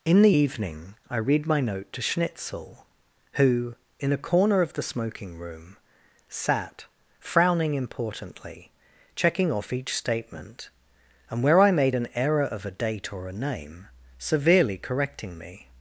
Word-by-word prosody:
In 180 Hz, +5 st, +7 dB
the 215 Hz, -, +9 dB
evening 105 Hz, -, 0 dB, 0.2 s
I 125 Hz, -, -3 dB
read 140 Hz, +7 st, +2 dB
my 155 Hz, -2 st, +2 dB
note 100 Hz, -6 st, -4 dB
to 125 Hz, -, -7 dB
Schnitzel, 170 Hz, +8 st, -4 dB, 0.5 s
who, 120 Hz, -3 st, +2 dB, 0.2 s
in 140 Hz, 0 st, -1 dB
a -, -, +2 dB
corner 185 Hz, +7 st, +3 dB
of 165 Hz, -, -3 dB
the -, -, -3 dB
smoking 110 Hz, -7 st, -6 dB
room, 85 Hz, +2 st, -13 dB, 0.5 s
sat, -, -, -2 dB, 0.3 s
frowning 170 Hz, -3 st, +2 dB
importantly, 120 Hz, -4 st, -8 dB, 0.5 s
checking 170 Hz, +1 st, +2 dB
off 105 Hz, -4 st, -4 dB
each 130 Hz, +1 st, -3 dB
statement, 115 Hz, -1 st, -5 dB, 0.6 s
and 120 Hz, -, -3 dB
where 155 Hz, +7 st, +7 dB
I 200 Hz, 0 st, +8 dB
made 135 Hz, -6 st, +3 dB
an 120 Hz, -1 st, -2 dB
error 145 Hz, +4 st, +1 dB
of 105 Hz, -7 st, -5 dB
a -, -, -5 dB
date 110 Hz, 0 st, -5 dB
or 95 Hz, -2 st, -9 dB
a 95 Hz, -, -9 dB
name, 95 Hz, -, -7 dB, 0.3 s
severely 155 Hz, -, +4 dB
correcting 125 Hz, -5 st, -4 dB
me. 85 Hz, -4 st, -16 dB
125 Hz, 150 wpm, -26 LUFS, 100-150 Hz, 0.6 s, the